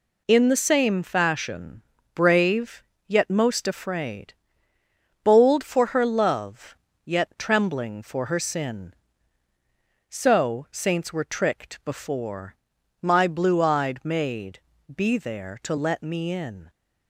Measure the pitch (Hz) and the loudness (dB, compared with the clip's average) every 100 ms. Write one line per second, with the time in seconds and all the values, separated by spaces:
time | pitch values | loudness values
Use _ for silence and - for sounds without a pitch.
0 | _ _ - 233 247 262 - 294 247 190 | _ _ 4 4 6 2 2 2 2 0
1 | 170 185 170 156 - 87 85 110 _ _ | -2 0 0 0 -6 -10 -12 -18 _ _
2 | _ - 175 175 175 214 240 - _ _ | _ 2 6 6 4 0 -4 -16 _ _
3 | _ 208 - 196 233 - 190 - - 180 | _ 0 2 2 2 0 -6 -6 -6 -6
4 | 139 101 - _ _ _ _ _ _ _ | -6 -8 -16 _ _ _ _ _ _ _
5 | _ _ 208 220 247 285 - 262 240 254 | _ _ 6 8 8 4 0 -2 0 0
6 | 240 220 202 123 101 110 - - _ _ | 0 2 2 0 -4 -14 -20 -20 _ _
7 | - 170 170 - - 214 202 139 117 107 | -6 -2 -4 -6 0 0 0 -2 -6 -10
8 | - 135 123 170 - 175 143 107 87 _ | -8 -6 -4 -4 -4 -6 -6 -8 -14 _
9 | _ _ _ _ _ _ _ _ _ _ | _ _ _ _ _ _ _ _ _ _
10 | _ - 262 208 127 117 151 - 202 175 | _ -2 2 4 2 -4 -10 -4 -2 -2
11 | - 160 151 - 175 - - - - 135 | -4 -6 -6 -2 -2 -2 -12 -12 -10 -10
12 | - 135 113 98 95 _ _ _ _ _ | -6 -6 -6 -8 -12 _ _ _ _ _
13 | 175 175 185 160 185 175 165 147 139 131 | 2 2 2 0 0 2 2 2 -2 -6
14 | 156 165 143 117 98 - _ _ - 143 | -4 -4 -4 -6 -12 -16 _ _ -18 -4
15 | 208 240 120 110 95 107 - 151 156 165 | -2 -2 -4 -10 -10 -12 -6 -4 -2 -4
16 | 156 165 170 180 143 98 85 _ _ _ | -4 -6 -6 -6 -8 -12 -18 _ _ _